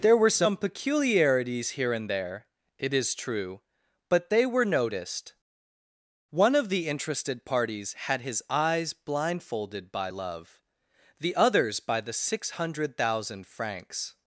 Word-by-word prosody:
There 225 +2 +9
were 220 -1 +6
some 200 -2 +4
peculiarities 165 - +2
here 125 -4 0
and 110 -2 -4
there, 95 -2 -4 0.3
it 135 - -2
is 130 -5 +2
true, 100 -6 -5 0.5
but 175 +1 +2
they 230 +4 +6
were 250 0 +3
noticed; 120 - -2 1.0
one 200 - +5
of 290 -8 +3
the 180 -5 0
interested 145 -4 -3
parties 110 -6 -1
had 135 -2 -2
his 120 -4 -2
eyes 165 +1 +1
blindfolded 145 - -4
by 95 -1 -3
love, 90 -3 -9 0.6
the 175 +3 -2
others 110 - +4
by 115 - -1
the 115 +1 -8
six 220 - -1
hundred 155 -5 -4
thousand 110 -4 -2
francs. - - -7
135 Hz, 140 wpm, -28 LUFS, 110-175 Hz, 1.0 s, There